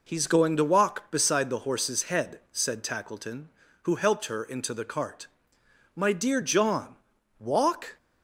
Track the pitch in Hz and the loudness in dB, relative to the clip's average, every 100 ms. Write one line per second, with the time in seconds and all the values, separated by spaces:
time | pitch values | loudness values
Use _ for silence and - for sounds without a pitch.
0 | - 165 - 165 160 156 151 185 196 - | -6 -4 4 4 4 2 4 6 4 0
1 | - 156 - 147 135 120 135 123 - 123 | -6 -2 2 2 0 -2 -2 -2 -2 -4
2 | - 175 104 - _ - - 113 - 113 | -2 -2 -2 -10 _ -4 -4 -4 -6 -8
3 | - 107 110 123 151 _ _ _ - 165 | -8 -12 -10 -10 -14 _ _ _ -2 2
4 | 208 208 - 110 113 127 123 117 110 156 | 2 2 -2 -6 -4 -6 -6 -6 -6 -4
5 | 131 - - _ _ _ _ _ _ - | -4 -8 -20 _ _ _ _ _ _ -2
6 | 202 185 240 269 170 185 220 170 - - | 0 2 0 0 2 2 4 0 -4 -20
7 | _ _ _ _ 110 151 302 349 - - | _ _ _ _ 0 2 2 0 -12 -18
8 | _ _ | _ _